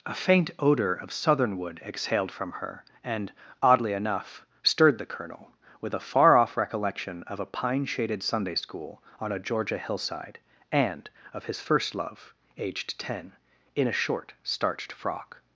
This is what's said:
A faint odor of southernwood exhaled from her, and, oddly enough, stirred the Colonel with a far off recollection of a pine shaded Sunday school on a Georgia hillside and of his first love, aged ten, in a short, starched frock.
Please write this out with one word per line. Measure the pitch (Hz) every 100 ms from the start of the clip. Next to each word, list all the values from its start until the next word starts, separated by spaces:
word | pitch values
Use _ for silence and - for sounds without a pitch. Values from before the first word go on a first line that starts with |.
A | -
faint | 113 - 185 160 -
odor | 143 135 98
of | 90 87
southernwood | - - 139 120 92 90 82
exhaled | - - - 107 95
from | - 92
her, | - 95 92 _ _
and, | 123 113 98 - - -
oddly | 131 123 113
enough, | 98 104 98 - - _ _
stirred | - - 156 110
the |
Colonel | 92 - 85 85 - _ _ -
with | -
a | 98
far | - 135 160 131
off | 117 -
recollection | 104 107 101 - - 87
of | - 101
a |
pine | 95 - 123 135
shaded | 139 - 113 104
Sunday | - 113 92
school | - - 87 76 - - -
on | 107
a | 98
Georgia | - 113 104 101
hillside | - 101 - 78 - - _ _ _
and | 147 113 78 - _ -
of | 107
his | - -
first | - 147 -
love, | 101 85 107 - _ _ -
aged | 104 - - -
ten, | - 104 87 _ _ _ _
in | - 127
a |
short, | 101 - 101 - -
starched | - - 98 85 -
frock. | - 98 85 - - _